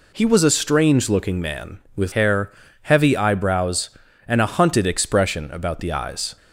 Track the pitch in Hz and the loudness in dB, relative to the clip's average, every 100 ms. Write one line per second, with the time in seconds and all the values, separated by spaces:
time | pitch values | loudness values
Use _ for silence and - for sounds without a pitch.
0 | _ - 220 226 160 - - 151 156 135 | _ -2 2 4 4 2 0 2 4 2
1 | 110 101 98 90 80 69 - - _ - | 2 0 0 -4 -4 -8 -12 -18 _ -6
2 | 92 113 107 101 101 - - _ - 151 | -2 0 2 0 -4 -12 -20 _ 0 2
3 | 147 92 104 101 95 92 90 90 - - | 4 2 0 0 0 0 -2 -4 -8 -16
4 | _ _ - 117 107 - 175 123 92 85 | _ _ -4 0 0 2 2 2 0 -2
5 | - 101 95 82 73 87 85 78 87 73 | 0 0 0 -2 -10 -8 -6 -6 -6 -6
6 | 69 67 - - _ | -8 -10 -12 -12 _